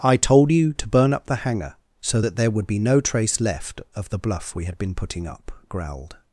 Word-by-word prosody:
"I 130 -1 +6
told 140 +4 +6
you 160 -2 +3
to 120 - -7
burn 130 +5 +4
up - - -5
the 140 - -1
hangar 110 - -5 0.3
so 115 -2 0
that 115 +1 -2
there 115 -1 +2
would 105 -3 -3
be 105 -1 -2
no 130 +6 +4
trace 115 -3 0
left 100 -10 -4
of 100 -3 -9
the 105 - -4
bluff 95 -4 -5
we 85 -1 -7
had 90 0 -9
been 95 -2 -5
putting 90 -2 -8
up," 80 - -15 0.2
growled. 75 -8 -10
110 Hz, 235 wpm, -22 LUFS, 90-130 Hz, 0.3 s, I